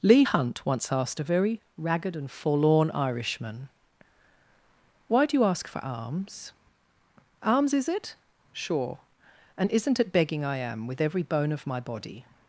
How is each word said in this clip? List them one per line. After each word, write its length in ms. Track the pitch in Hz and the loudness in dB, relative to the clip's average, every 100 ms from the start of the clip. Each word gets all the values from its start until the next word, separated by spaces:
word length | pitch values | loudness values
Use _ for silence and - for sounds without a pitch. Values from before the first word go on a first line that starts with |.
Leigh 220 | 196 262 | 8 8
Hunt 440 | 269 175 120 - - | 6 2 -2 -4 -2
once 260 | 131 - | -2 -2
asked 280 | 135 123 - | -2 -2 -6
a 40 | |
very 360 | 147 175 202 226 _ - | -2 0 0 -4 _ -8
ragged 380 | 160 165 190 165 | -2 -2 -2 -8
and 160 | 139 | -10
forlorn 580 | - 156 147 151 156 156 | -4 0 4 6 6 4
Irishman, 800 | 147 135 117 113 - 113 113 139 _ _ _ _ _ _ _ _ _ _ _ _ _ _ | 0 -2 -2 -6 -6 -8 -10 -14 _ _ _ _ _ _ _ _ _ _ _ _ _ _
"Why 180 | 233 294 | 2 4
do 100 | 285 | 4
you 80 | |
ask 240 | 214 175 - | 4 2 -6
for 160 | - | -10
alms?" 680 | 135 117 117 165 196 - - _ _ _ _ _ _ _ _ _ | -8 -8 -6 -6 -6 -12 -18 _ _ _ _ _ _ _ _ _
"Alms, 320 | 214 254 285 | 0 2 2
is 140 | 277 262 | 2 0
it? 280 | 392 - - _ _ _ | -4 -6 -18 _ _ _
Sure 480 | - - 160 127 - _ _ _ _ _ - | -12 -4 -2 -4 -8 _ _ _ _ _ -4
and 100 | 185 | 0
isn't 280 | 226 285 247 | 0 0 0
it 140 | 226 | 2
begging 320 | 180 156 151 143 | 2 2 -2 -2
I 100 | 135 | -4
am 320 | 123 113 113 | -4 -6 -8
with 140 | 131 | -2
every 200 | 151 185 | -2 -2
bone 300 | 170 156 147 | -2 0 0
of 140 | 151 - | -2 -4
my 160 | 127 | -6
body?" 420 | 123 110 - 104 - _ | -6 -10 -10 -14 -18 _